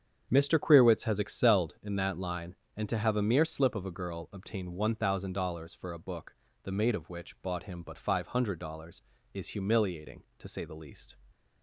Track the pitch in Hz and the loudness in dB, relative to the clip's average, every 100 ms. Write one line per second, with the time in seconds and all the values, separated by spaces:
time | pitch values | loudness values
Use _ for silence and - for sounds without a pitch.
0 | _ _ _ 127 139 156 - 147 120 110 | _ _ _ 2 4 0 8 10 10 6
1 | 117 104 101 - 123 101 82 - 104 98 | 2 0 -2 2 4 4 2 -6 -4 -2
2 | 98 85 92 87 85 - _ - 107 113 | -2 -2 -4 -4 -8 -14 _ -6 -4 0
3 | 113 104 104 127 160 - 131 107 92 85 | 0 2 2 2 2 2 0 0 -6 -6
4 | 90 85 82 98 - 95 90 87 107 113 | -6 -8 -10 -12 -10 -8 -6 -2 -2 0
5 | 104 98 95 95 92 85 80 - 90 85 | 0 -2 -2 -2 -4 -4 -10 -10 -8 -8
6 | 92 85 - _ _ _ - 98 113 98 | -8 -8 -10 _ _ _ -6 0 0 0
7 | 78 87 85 - 95 90 - 87 85 - | -6 -10 -10 -8 -4 -4 -6 -10 -10 -6
8 | - 92 85 127 117 82 80 80 82 - | -2 -2 0 0 0 -2 -6 -10 -12 -16
9 | _ _ _ 101 90 107 95 113 101 82 | _ _ _ -10 -6 -4 2 2 2 -4
10 | 76 58 _ _ - - 80 80 76 - | -10 -16 _ _ -10 -8 -8 -10 -12 -14
11 | - - - _ _ _ | -18 -18 -20 _ _ _